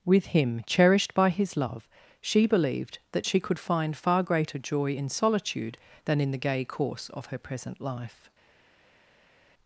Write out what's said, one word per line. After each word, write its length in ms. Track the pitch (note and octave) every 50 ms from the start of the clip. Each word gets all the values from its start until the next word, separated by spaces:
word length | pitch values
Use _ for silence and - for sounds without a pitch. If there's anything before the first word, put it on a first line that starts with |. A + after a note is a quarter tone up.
| _
With 240 | F3 F#3 G3 -
him, 360 | - - E3 C#3 A#2+ A#2 A#2 -
cherished 480 | - - - F3+ F3+ F#3+ G3+ - - -
by 160 | - F#3+ F#3+
his 260 | D#3+ F#3+ G3+ F#3 -
love, 320 | D3+ C3+ A#2 B2 A#2 _ _ _ - - _ _ _
she 260 | - - - G#3+ A3
believed 520 | G#3+ A#3 F3+ D#3 C3 B2 B2+ B2+ - - - _ _
that 160 | - - G#3
she 140 | - - F#3+
could 200 | - - F3+ -
find 360 | - - F3 E3 D#3 D#3 D3+
far 280 | - - F3+ F3 F#3 F#3
greater 340 | - F3 D#3+ D#3 - -
joy 380 | C#3 B2+ - D3+ D3 C#3+ C#3 C#3+
in 140 | C3+ C#3+ C3+
solitude 680 | - - G#3+ A3 A3 G3+ - - - B2+ A2+ A2+ B2 _ _ - - - _
than 160 | - D3+ D3
in 100 | C#3+ C#3
the 60 | C3+
gay 260 | B2+ - C#3+ C3+ C3 C3
course 460 | - - - D3 B2 - - - -
of 180 | - C3+ C3
her 100 | - C3+
present 440 | B2 - - C3+ B2 - - - _
life. 480 | - C#3 B2+ A#2+ A#2+ A2 - _ - - _ _ _ _ _ _ _ _ _ _ _ _ _ _ _ _ _ _ _ _ _ _ _ _ _ _ _